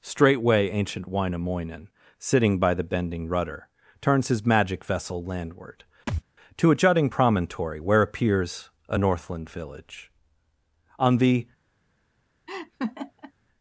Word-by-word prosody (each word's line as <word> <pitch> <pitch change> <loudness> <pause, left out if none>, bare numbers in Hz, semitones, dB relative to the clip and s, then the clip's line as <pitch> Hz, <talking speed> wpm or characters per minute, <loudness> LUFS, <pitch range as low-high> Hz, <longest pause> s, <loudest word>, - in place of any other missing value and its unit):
Straightway 120 -8 +4
ancient 100 -3 -4
Wainamoinen, 90 -3 -5 0.3
Sitting 110 -8 +2
by 90 -1 +3
the 90 +1 -3
bending 85 -1 -5
rudder, 85 -2 -4 0.3
Turns 135 -2 +2
his 120 -4 -1
magic 100 -6 +2
vessel 90 -2 -5
landward, 90 -1 -10 0.8
To 165 - +6
a - - +7
jutting 170 -6 +4
promontory, 90 - 0
Where 105 +6 +4
appears 100 -4 -1 0.2
a 110 - -1
Northland 90 -4 -2
village. - - -14 0.9
On 125 -1 +4
the 125 -1 +3
95 Hz, 105 wpm, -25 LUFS, 90-120 Hz, 0.9 s, a